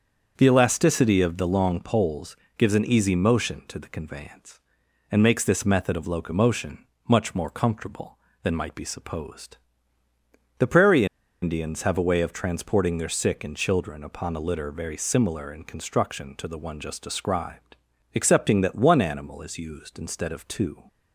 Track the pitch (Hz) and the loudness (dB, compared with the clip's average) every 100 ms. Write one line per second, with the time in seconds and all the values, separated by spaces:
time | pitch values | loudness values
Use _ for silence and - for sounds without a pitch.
0 | _ _ _ - 131 127 123 - 165 - | _ _ _ 4 6 8 6 4 2 4
1 | 117 95 87 85 90 95 95 87 - 113 | 4 6 4 2 0 2 2 0 -2 0
2 | 87 73 - - _ - 113 104 - 117 | 0 -2 -12 -20 _ 0 2 2 2 2
3 | 98 90 101 120 - 73 - - - - | 4 2 4 2 0 -8 -12 -14 -12 -12
4 | - 143 139 - - - _ _ _ _ | -10 -12 -14 -20 -20 -20 _ _ _ _
5 | _ 104 113 117 - 95 98 95 - 92 | _ 2 4 2 0 0 2 2 0 -4
6 | 80 85 - 87 120 107 76 - _ _ | -4 -6 -4 2 2 2 -8 -16 _ _
7 | - 117 - 95 78 - 120 110 - - | 2 2 2 -6 -6 -2 -2 -2 -10 -14
8 | - _ _ _ - 82 78 - 80 - | -16 _ _ _ -4 -4 -6 -10 -12 -12
9 | - 82 73 - - - _ _ _ _ | -10 -10 -10 -16 -20 -20 _ _ _ _
10 | _ _ _ _ _ _ 127 170 202 165 | _ _ _ _ _ _ 4 6 6 4
11 | 95 _ _ _ 87 82 78 80 101 90 | 2 _ _ _ -4 -2 -4 -4 -2 0
12 | 87 87 82 - 92 85 - 104 90 85 | 2 2 0 -4 -6 -6 0 0 0 -2
13 | 73 - - 78 76 76 - 92 - 76 | -6 -2 -2 -4 -10 -6 -2 -2 -2 -14
14 | 73 - 90 80 82 82 73 76 82 78 | -16 -10 -8 -6 -4 -4 -6 -8 -10 -8
15 | - 131 104 80 71 76 - 82 - 123 | -2 2 2 -2 -10 -14 -14 -14 -4 -2
16 | 104 - 71 69 82 80 80 76 76 - | -2 -6 -14 -12 -12 -10 -10 -10 -12 -12
17 | - - - 90 80 - _ - _ _ | -10 -6 -2 -4 -4 -14 _ -20 _ _
18 | _ 113 - 160 - 104 92 - 135 165 | _ -2 4 4 4 2 2 2 4 4
19 | 87 71 71 - 78 - 80 73 - - | 2 -4 -10 -14 -14 -12 -12 -12 -16 -12
20 | 78 - 82 76 - - 90 - - _ | -12 -6 -6 -8 -10 -4 -4 -6 -20 _
21 | _ | _